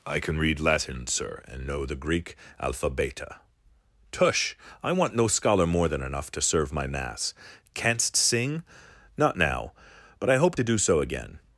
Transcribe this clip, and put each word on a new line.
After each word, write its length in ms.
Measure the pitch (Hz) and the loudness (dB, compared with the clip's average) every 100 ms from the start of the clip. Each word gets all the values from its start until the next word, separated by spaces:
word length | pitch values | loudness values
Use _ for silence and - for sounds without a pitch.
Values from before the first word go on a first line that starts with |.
"I 140 | - 78 | -4 -4
can 180 | 80 78 | -2 0
read 220 | 80 73 | 0 2
Latin, 480 | 80 78 - 64 62 | 2 0 -2 -8 -6
sir, 360 | - - 50 - | -4 -4 -10 -12
and 200 | 65 65 | -10 -6
know 180 | 71 | -6
the 100 | 67 | -6
Greek 400 | 69 71 85 85 - - - | -6 -2 -2 -4 -18 -20 -6
alphabeta." 800 | 67 65 76 65 - - - - _ _ _ _ _ _ _ | -6 -2 -2 -2 -4 -6 -14 -16 _ _ _ _ _ _ _
"Tush! 440 | - 175 - - - - - | 2 2 2 -4 -8 -20 -8
I 80 | - | -2
want 240 | 185 165 | 0 0
no 120 | 117 113 | 2 2
scholar 400 | - 120 98 85 | 2 4 4 4
more 200 | 87 82 | 4 2
than 140 | 71 | 0
enough 300 | 67 69 - | -4 -6 -6
to 100 | 76 | -2
serve 320 | - 85 69 | 2 2 0
my 140 | 76 67 | -2 -4
mass. 460 | 69 62 53 - - - - _ | -4 -6 -6 -8 -8 -20 -20 _
Canst 420 | - 113 117 - | -2 -2 0 0
sing?" 480 | - - 117 127 160 - - - - - - | 2 2 2 0 -4 -10 -20 -20 -20 -16 2
"Not 200 | 147 - | 2 4
now; 360 | 78 62 57 - - - - _ | 0 0 -6 -14 -20 -20 -20 _
but 100 | 101 | 2
I 80 | 131 | 4
hope 180 | 175 | 4
to 80 | 170 | 2
do 140 | 117 110 | 0 2
so 240 | - 82 | 4 2
again." 380 | 65 65 53 - _ | 2 -6 -10 -18 _